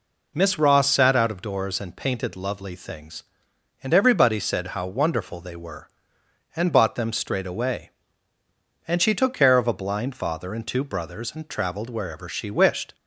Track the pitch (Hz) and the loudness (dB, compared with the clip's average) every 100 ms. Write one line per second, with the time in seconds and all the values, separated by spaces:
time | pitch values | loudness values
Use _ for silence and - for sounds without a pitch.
0 | _ _ _ 143 185 - 151 143 131 - | _ _ _ 0 0 4 6 6 4 4
1 | 131 131 113 95 110 98 95 92 95 - | 4 4 2 -2 -6 -4 -4 -4 -8 -6
2 | 135 123 117 92 98 98 98 87 - 80 | -4 -2 -4 -4 -6 -6 -8 -10 -10 -12
3 | 78 - _ _ _ _ _ _ 135 170 | -12 -16 _ _ _ _ _ _ 2 4
4 | 233 196 120 107 - 92 90 98 92 104 | 4 4 4 4 -2 -4 -4 -6 -6 0
5 | 160 127 - 87 90 85 85 76 - _ | 2 0 -4 -10 -10 -10 -10 -12 -16 _
6 | _ _ _ _ _ - 180 131 110 - | _ _ _ _ _ -2 4 6 6 2
7 | 113 - - 101 92 92 123 110 - _ | -4 -4 -4 -4 -2 -4 -2 -4 -10 _
8 | _ _ _ _ _ _ _ _ - 175 | _ _ _ _ _ _ _ _ -4 0
9 | - 202 262 - 135 127 117 110 98 104 | 0 0 -2 4 6 6 4 -2 -4 -2
10 | 127 - 87 80 90 113 110 123 139 92 | -4 -4 -4 -4 -6 -6 -4 -4 -2 -4
11 | 80 90 117 160 156 - 92 90 117 113 | -6 -8 -10 -10 -8 -4 -2 -4 -6 -6
12 | 92 76 87 - 101 113 185 - - _ | -6 -8 -10 -8 -6 2 2 2 -12 _